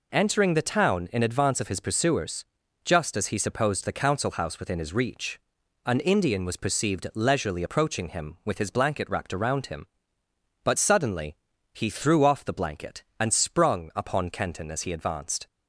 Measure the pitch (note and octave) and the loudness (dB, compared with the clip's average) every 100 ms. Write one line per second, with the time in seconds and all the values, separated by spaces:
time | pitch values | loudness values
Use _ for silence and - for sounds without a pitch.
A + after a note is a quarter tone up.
0 | _ C#3 G#3 - G3 D#3+ - G#3+ F3+ F2+ | _ 0 2 4 4 4 2 2 2 2
1 | F2+ A#2+ A#2 A#2+ C#3 B2 B2 F#2+ - - | 0 0 2 4 2 2 -2 -4 -2 0
2 | E3+ A#2+ D#2 - - _ _ _ - F3 | 2 2 -2 -10 -14 _ _ _ 2 2
3 | D3 G#2 - G#2+ - - A2 F#2+ - - | 4 -4 -2 -2 -2 0 0 0 -4 0
4 | C#3 C#3+ G2 - E2 - F#2+ F2 D#2 G2 | 0 2 -2 -2 -4 -6 -6 -4 -2 0
5 | B2 - - - _ _ _ _ - B2 | -2 -4 -10 -10 _ _ _ _ 0 0
6 | F3+ G3+ E3+ F#2+ F#2 - G2 - G#2+ F#2 | 4 4 4 0 -2 -4 -2 0 -2 -2
7 | - A2 A#2+ C#3 G#2+ F2 F2 - D#3 - | -4 -2 2 2 0 -2 -2 0 -2 -2
8 | F2 F2 D2+ D#2+ - - G2+ A#2+ C#3 C#3+ | -6 -8 -10 -8 -6 -2 -2 0 0 -2
9 | G2 F2+ - F#2 A2+ C#3 - D2+ - _ | -4 -4 -4 -4 -2 -2 -4 -12 -14 _
10 | _ _ _ _ _ _ - B2+ - G#3 | _ _ _ _ _ _ -2 0 4 4
11 | C3+ F2+ D2+ - _ _ _ - A2 - | 2 -4 -6 -12 _ _ _ -4 -4 0
12 | C#3 E3 C#3 C#3 - F#2+ E2 D2 - - | 2 6 6 2 -4 -4 -6 -6 -14 -14
13 | _ _ A2+ - - - D#3+ G2 D#2+ - | _ _ 0 2 0 2 2 2 -4 -8
14 | - G2 F2+ - F#2+ E2 D#2 D#2+ - E2 | -2 0 0 -2 -4 -4 -8 -6 -6 -4
15 | E2+ D#2 C#2 - - _ | -4 -4 -6 -8 -8 _